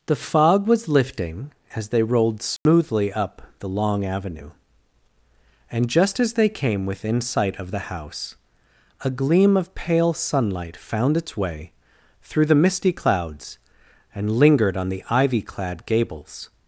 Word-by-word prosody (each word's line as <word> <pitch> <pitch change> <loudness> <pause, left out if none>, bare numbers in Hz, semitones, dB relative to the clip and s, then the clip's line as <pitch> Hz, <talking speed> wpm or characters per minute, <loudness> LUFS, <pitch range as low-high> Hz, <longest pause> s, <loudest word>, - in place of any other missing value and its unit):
The 155 - +2
fog 165 +8 +3
was 230 -3 +2
lifting 130 - -1 0.2
as 110 -2 -6
they 115 -1 +2
rolled 115 -2 +1
smoothly 130 -11 +2
up 105 -3 -4 0.2
the 100 - -8
long 100 0 -1
avenue; 95 -6 -7 1.2
and 120 0 -1
just 190 - +2
as 230 -1 +1
they 220 -2 +4
came 105 - -2
within 110 +5 -2
sight 105 -6 -2
of 95 -1 -10
the 100 -2 -6
house 80 -5 -9 0.7
a 135 - -1
gleam 170 +10 +4
of 190 0 -3
pale 170 0 +1
sunlight 95 - -2
found 125 +8 -1
its 165 -8 -5
way 85 -6 -5 0.5
through 155 0 +1
the 155 - +5
misty 185 +4 +3
clouds 80 - -3 0.6
and 105 +1 -3
lingered 120 -6 +5
on 95 0 -3
the 95 0 -6
ivy 125 -3 +2
clad 90 -3 -8
gables. 110 -10 -3
115 Hz, 150 wpm, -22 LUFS, 95-155 Hz, 1.2 s, the